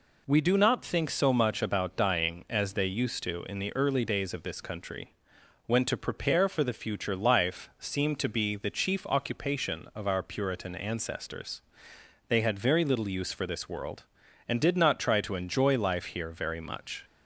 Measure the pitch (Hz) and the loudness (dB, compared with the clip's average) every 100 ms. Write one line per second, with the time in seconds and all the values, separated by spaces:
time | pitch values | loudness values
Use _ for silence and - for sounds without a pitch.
0 | _ _ - 147 147 196 208 - - 175 | _ _ 2 4 4 4 4 4 0 0
1 | 160 - 139 127 110 104 104 98 92 - | 0 2 4 6 4 2 0 2 0 2
2 | 101 87 82 85 - 110 101 101 95 98 | 2 2 0 -4 -4 -2 0 0 0 0
3 | 123 - - 85 - 101 98 - 143 135 | -2 -4 -6 -6 -6 -6 -4 -2 0 0
4 | 110 101 95 87 92 - - 87 - - | 0 -2 -2 -6 -8 -8 -8 -10 -8 -12
5 | - _ _ - _ _ - 123 123 131 | -12 _ _ -20 _ _ 0 2 2 -2
6 | - - - 165 190 - 127 - - 104 | -2 -2 0 2 2 0 -2 -2 -6 -4
7 | - 95 113 117 90 - - _ - 143 | -4 0 4 4 2 -4 -18 _ -6 -2
8 | 147 147 123 110 107 104 104 - - 190 | -2 0 -2 -2 -2 -2 -4 -2 -2 -2
9 | - 135 - - 143 143 - 80 - - | 0 -2 0 -6 -4 -4 -4 -6 -8 -4
10 | 101 95 - - 98 90 92 87 101 113 | 0 0 -2 -4 -4 -4 -6 -6 -4 -4
11 | - - - - - - _ - - - | -4 -8 -10 -10 -10 -12 _ -20 -20 -20
12 | - _ _ 117 113 98 120 165 156 123 | -20 _ _ 2 2 2 2 4 4 2
13 | 101 92 92 - 90 85 - 80 71 - | 0 -2 -4 -4 -4 -4 -6 -6 -6 -8
14 | - _ _ _ - 117 160 180 165 - | -16 _ _ _ -4 2 2 4 4 4
15 | - 107 101 95 90 - 135 131 101 90 | 2 2 2 -2 -2 2 4 4 2 0
16 | - 87 82 82 80 82 82 - - - | -4 -6 -8 -4 -4 -4 -6 -10 -10 -12
17 | - _ | -14 _